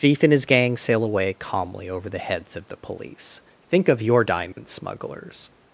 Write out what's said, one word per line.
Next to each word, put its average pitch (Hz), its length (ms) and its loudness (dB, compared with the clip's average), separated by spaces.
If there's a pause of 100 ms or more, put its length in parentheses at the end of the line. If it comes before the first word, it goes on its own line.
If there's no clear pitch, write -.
Thief 143 220 4
and 151 100 6
his 131 140 4
gang 123 300 4
sail 113 260 2
away 98 300 0
calmly 92 540 -6
over 92 220 -8
the 92 80 -8
heads - 380 -6
of - 140 -14
the - 80 -12
police. - 640 -10 (280)
Think 190 180 4
of 120 140 4
your 117 220 4
diamond 90 480 -4
smugglers! - 800 -10 (240)